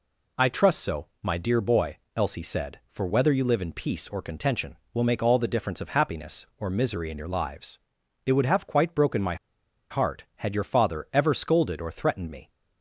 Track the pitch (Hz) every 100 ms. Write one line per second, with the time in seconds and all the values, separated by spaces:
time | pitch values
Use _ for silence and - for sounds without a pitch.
0 | _ _ _ - 131 - 196 - - 76
1 | - _ 101 87 101 120 101 117 78 -
2 | _ - 101 - 82 87 71 - _ -
3 | 92 107 147 135 123 113 87 - 156 101
4 | - 98 87 80 139 123 69 - _ 117
5 | 120 120 120 123 113 113 - 92 92 143
6 | 151 78 73 - - _ 101 98 127 87
7 | 80 73 80 90 73 71 - - _ _
8 | _ _ - 135 127 190 - 147 165 -
9 | 147 113 95 85 _ _ _ _ _ -
10 | 101 - - _ 107 101 98 127 104 80
11 | - 139 151 - - 165 135 78 82 -
12 | 156 - 82 69 - _ _ _